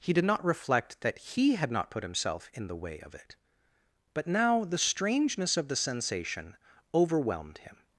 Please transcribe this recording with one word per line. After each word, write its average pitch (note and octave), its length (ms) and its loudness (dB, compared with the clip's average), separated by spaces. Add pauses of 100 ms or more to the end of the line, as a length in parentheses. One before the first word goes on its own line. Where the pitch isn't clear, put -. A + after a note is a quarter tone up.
He F3+ 120 0
did E3+ 120 4
not G3+ 200 0
reflect - 580 0
that - 160 0
he C4 380 2
had D3+ 140 -2
not A2 200 -2
put A2 140 -6
himself F2 500 -4
in G#2+ 140 -8
the F2 80 -6
way E2 260 -8
of - 120 -18
it: - 220 -18 (760)
but D3+ 120 -4
now A3+ 380 4
the F3 140 -2
strangeness A3 800 2
of D3 100 -2
the C3+ 80 -2
sensation F#2+ 800 -4 (380)
overwhelmed B2 640 2
him. - 200 -20 (180)